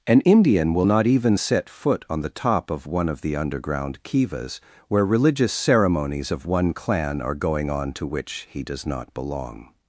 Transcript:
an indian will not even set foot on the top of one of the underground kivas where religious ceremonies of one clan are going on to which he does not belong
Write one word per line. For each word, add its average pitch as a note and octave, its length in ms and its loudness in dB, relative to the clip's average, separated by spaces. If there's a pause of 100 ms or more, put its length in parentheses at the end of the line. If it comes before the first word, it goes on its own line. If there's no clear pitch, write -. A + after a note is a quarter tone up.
an B2 140 6
indian C#3 540 6
will F2+ 120 2
not G#2 240 4
even A#2 320 4
set - 320 -2
foot - 400 -2
on D#2+ 120 -2
the D2 140 -8
top A2 340 0
of D2+ 180 -6
one E2 220 -2
of C#2+ 120 -6
the D2+ 160 -4
underground C#2+ 640 -6
kivas E2 560 -4 (300)
where G2+ 180 2
religious B2+ 460 2
ceremonies D#2+ 800 2
of D2 140 -6
one F2 260 0
clan D2 480 -2
are C2+ 140 -4
going D2+ 360 -2
on C#2 220 -4
to D2+ 140 -8
which C#2 440 -8
he C#2 140 -8
does C#2 200 -10
not C2+ 300 -8
belong C2 540 -10 (200)